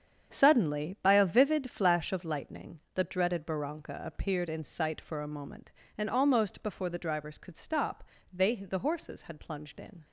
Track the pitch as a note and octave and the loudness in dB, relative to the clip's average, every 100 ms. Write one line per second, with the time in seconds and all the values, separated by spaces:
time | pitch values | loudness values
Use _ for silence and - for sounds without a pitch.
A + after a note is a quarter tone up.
0 | _ _ _ - C#4 C4 D#3+ D3 D3+ F#3+ | _ _ _ 6 6 6 2 0 -4 0
1 | F#3+ G3+ F#3+ G3+ C#4 D#4 B3+ - F#3 F3 | 4 4 6 6 4 2 -2 2 4 4
2 | - F#3 E3 D3 - E3+ - D#3+ _ - | 0 -4 -2 -4 -4 -12 -12 -16 _ -4
3 | F#3 F#3 F3 F3 D3+ D#3 C#3+ D#3 D3 D#2 | -2 0 0 0 -2 -4 -4 -6 -10 -8
4 | - - - F#3 E3+ D#3+ D3+ - D#3+ D#3 | -8 -4 -2 0 -2 -4 -4 -2 -2 -4
5 | - D3+ D3 D3 C#3+ - - _ - - | -6 -6 -4 -8 -10 -12 -16 _ -16 -6
6 | G#3+ B3 C#4+ B3 G#3 - E3 - F#3 E3+ | -2 2 4 6 2 -2 -8 -4 -4 -2
7 | E3+ D3+ D3 - - - - D#4 F#3+ - | -2 -4 -6 -12 -12 -12 -4 -2 -2 -4
8 | - - _ F3+ F#3+ A3+ G3 F#3 A#3+ E4+ | -16 -20 _ 0 2 2 -2 -2 0 -2
9 | - - - D#3 - D3 D3+ - - E3+ | -6 -10 -10 -12 -8 -8 -8 -12 -14 -16
10 | D#3 | -18